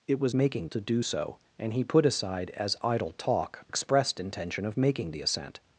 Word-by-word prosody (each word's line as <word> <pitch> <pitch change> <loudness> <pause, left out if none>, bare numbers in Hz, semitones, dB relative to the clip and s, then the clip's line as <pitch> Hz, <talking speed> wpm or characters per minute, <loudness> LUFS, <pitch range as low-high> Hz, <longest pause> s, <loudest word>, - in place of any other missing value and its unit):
It 135 -2 +2
was 130 -2 +1
making 130 - +2
to 110 +8 -5
do 115 +3 +1
so, - - -3 0.2
and 110 0 -4
he 125 +1 +1
put 160 +5 +5
aside 95 -8 0
as 100 -1 -1
idle 115 -7 0
talk - - -2
expressed 135 0 +2
intention 95 0 -5
of 105 0 -5
making 130 - +2
the 75 -1 -8
ascent. - - -1
115 Hz, 195 wpm, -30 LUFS, 95-135 Hz, 0.2 s, put